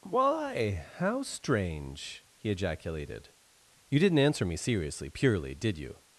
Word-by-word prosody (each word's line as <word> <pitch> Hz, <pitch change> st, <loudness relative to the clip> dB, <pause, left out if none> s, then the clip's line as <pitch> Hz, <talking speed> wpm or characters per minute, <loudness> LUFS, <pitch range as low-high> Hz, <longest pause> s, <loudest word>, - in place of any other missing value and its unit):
"Why, 260 Hz, -, +1 dB
how 200 Hz, +10 st, +1 dB
strange!" 80 Hz, -, -3 dB
he 110 Hz, -, -5 dB
ejaculated. 85 Hz, -6 st, -5 dB, 0.6 s
"You 140 Hz, -, +5 dB
didn't 180 Hz, -6 st, +6 dB
answer 145 Hz, -4 st, +5 dB
me 85 Hz, -3 st, -3 dB
seriously, 95 Hz, -, -2 dB
purely, 65 Hz, 0 st, +1 dB
did 95 Hz, +5 st, -2 dB
you?" 70 Hz, -, -11 dB
105 Hz, 125 wpm, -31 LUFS, -, 0.6 s, didn't